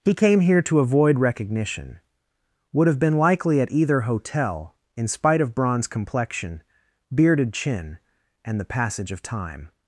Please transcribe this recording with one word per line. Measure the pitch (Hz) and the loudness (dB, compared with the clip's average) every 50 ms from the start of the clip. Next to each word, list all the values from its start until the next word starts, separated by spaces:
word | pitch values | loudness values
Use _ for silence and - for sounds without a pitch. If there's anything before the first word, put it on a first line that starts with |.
| _ | _
He | 202 202 | 0 2
came | - 214 208 208 202 | 4 4 4 4 4
here | 175 180 185 180 - | 4 4 4 4 4
to | - 160 151 | 4 2 2
avoid | 135 123 135 143 151 151 147 127 | 2 4 4 4 4 4 4 4
recognition, | 127 123 120 - 107 98 110 110 107 - - - 69 65 60 - _ _ _ _ _ _ _ _ _ _ _ _ _ _ | 2 0 0 -4 -6 -4 -4 -4 -4 -4 -8 -10 -12 -14 -18 -20 _ _ _ _ _ _ _ _ _ _ _ _ _ _
would | - 143 165 | 0 2 2
have | 165 147 131 | 2 2 2
been | 156 156 156 | 2 2 2
likely | 151 156 170 185 180 - 170 151 139 | 2 4 2 2 2 0 0 2 2
at | 127 - | 0 0
either | - 151 160 147 147 131 | 0 0 2 2 2 0
hotel, | 113 123 117 104 _ - - 151 135 104 87 78 80 85 _ _ _ _ _ | 0 -2 -4 -4 _ -6 -4 -4 -4 -4 -4 -8 -10 -14 _ _ _ _ _
in | - 113 110 | -6 -6 -6
spite | - - - 156 160 160 | -4 0 0 2 2 2
of | 151 123 113 | 0 -2 0
bronze | 131 131 127 123 120 113 | -2 0 0 0 -2 -4
complexion, | - - 113 104 - - 127 117 - - - - 85 82 80 _ _ _ _ _ _ _ _ _ _ 131 | -4 -4 -6 -6 -4 -4 -4 -4 -4 -8 -10 -10 -10 -12 -12 _ _ _ _ _ _ _ _ _ _ 0
bearded | 135 160 165 165 143 131 117 - | 2 4 4 4 2 0 -2 -4
chin, | - - 147 127 92 82 78 80 - _ _ _ _ _ _ _ _ _ | -6 -6 -6 -6 -6 -6 -10 -14 -16 _ _ _ _ _ _ _ _ _
and | 113 110 104 | -6 -4 -4
the | 95 | -6
passage | _ - 123 120 110 - - 101 - | _ -4 -4 -4 -4 -4 -8 -8 -8
of | 98 - | -10 -12
time. | - - 123 107 92 82 73 71 73 80 _ _ _ | -10 -10 -8 -8 -8 -10 -12 -14 -18 -20 _ _ _